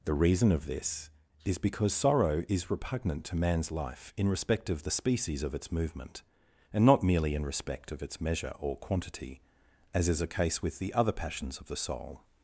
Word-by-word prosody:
The 80 - 0
reason 90 +7 +5
of 80 -3 0
this 80 +1 -4 0.3
is 95 -2 0
because 105 0 +1
sorrow 120 - +4
is 90 -3 -1
repugnant 100 - -3
to 90 - -6
man's 85 -1 +1
life 75 -6 -7
in 100 - +2
respect 110 +3 +1
of 85 -5 -2
the - - -5
species 85 - 0
of - - -3
its - - -7
movement, 80 -2 -5 0.5
and 105 +4 +5
not 135 -6 +9
merely 80 -5 +3
in 75 0 -2
respect 70 - -5
of - - -8
its - - -8
measure 80 +1 -2
or 70 -2 -4
quantity, 85 -8 -5 0.5
as 90 0 +3
is 85 -1 +2
a 85 - -1
case 85 -1 0
with - - -3
the 95 +4 -5
other 120 -3 +4
passions 65 - -6
of - - -19
the - - -6
soul. - - -5
85 Hz, 200 wpm, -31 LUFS, 80-100 Hz, 0.5 s, not